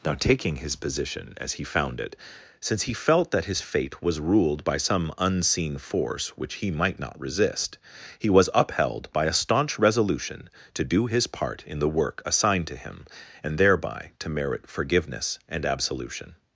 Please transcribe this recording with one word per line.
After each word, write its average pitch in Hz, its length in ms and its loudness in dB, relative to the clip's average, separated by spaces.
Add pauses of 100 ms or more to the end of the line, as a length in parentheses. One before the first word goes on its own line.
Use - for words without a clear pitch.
Now, 73 120 -2
taking 92 420 2
his 71 180 -6
position 67 640 -6
as - 160 -6
he 73 100 -8
found 67 360 -2
it, - 160 -8 (440)
since - 240 -2
he 127 100 -4
felt 160 380 2
that 90 140 2
his 98 160 -2
fate - 400 -4
was 82 180 0
ruled 78 440 4
by 71 140 0
some 85 400 0
unseen 90 600 0
force 69 600 -4
which - 180 -6
he 101 160 -2
might 87 280 -2
not - 200 -10
resist, 67 580 -2 (420)
he 110 100 0
was 95 240 8
upheld - 600 2
by 78 120 2
a 80 80 2
staunch 135 460 0
resolution 107 720 2 (240)
to 80 100 -2
do 95 240 2
his 117 200 0
part - 380 -6
in 76 140 -8
the 76 100 4
work 78 360 0
assigned 92 420 2
to 71 80 -8
him 50 300 -14 (380)
and 78 140 -2
thereby 85 600 2
to 85 100 -8
merit 71 400 -4
forgiveness 76 800 -2
and 78 180 -6
absolution. 67 720 -6 (200)